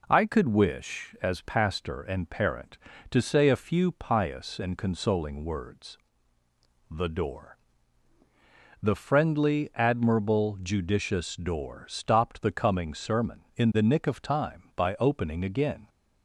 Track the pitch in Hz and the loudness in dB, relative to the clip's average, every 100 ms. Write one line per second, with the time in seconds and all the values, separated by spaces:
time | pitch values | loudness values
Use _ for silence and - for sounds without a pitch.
0 | - 117 110 117 117 104 95 64 - - | 4 2 4 2 4 4 4 2 -12 -14
1 | - - 92 92 - 117 107 - - 65 | -16 -6 -4 -4 -2 0 0 -2 -10 -10
2 | 85 95 85 - 98 60 - - - - | -6 -6 -6 -2 -2 -2 -12 -20 -20 -20
3 | - 127 - 147 147 123 - 170 180 - | -2 0 2 4 4 4 0 0 0 -2
4 | - 113 85 65 - - 92 92 98 85 | 0 0 0 -4 -12 -8 -6 -4 -4 -2
5 | - 92 76 71 78 76 58 - - - | 0 0 -2 -6 -6 -6 -8 -18 -20 -20
6 | _ _ _ _ _ _ _ _ _ 80 | _ _ _ _ _ _ _ _ _ -4
7 | 87 80 71 64 - - _ _ _ _ | -4 -2 -4 -6 -18 -20 _ _ _ _
8 | _ _ _ _ _ _ - - 107 98 | _ _ _ _ _ _ -20 -2 0 0
9 | - 139 160 151 147 147 147 - 117 120 | 4 4 4 2 2 0 -2 0 0 4
10 | 117 113 104 107 107 95 92 104 87 104 | 2 2 2 2 0 -4 -2 -2 0 -2
11 | - 92 - - 87 80 65 60 - - | 0 -4 -4 -8 -4 -4 -6 -12 -14 -10
12 | - 110 117 - 110 - 110 92 82 73 | 2 2 2 -2 -4 0 0 0 -4 -8
13 | - 110 117 - _ - 117 110 107 160 | -2 -2 -2 -6 _ 0 2 4 4 2
14 | - 127 - 147 101 - _ - 90 104 | 0 -6 -4 -4 -4 -10 _ -2 -2 2
15 | 127 143 82 82 95 98 147 - - _ | 0 2 -4 -4 -4 -2 -2 -4 -14 _
16 | _ _ | _ _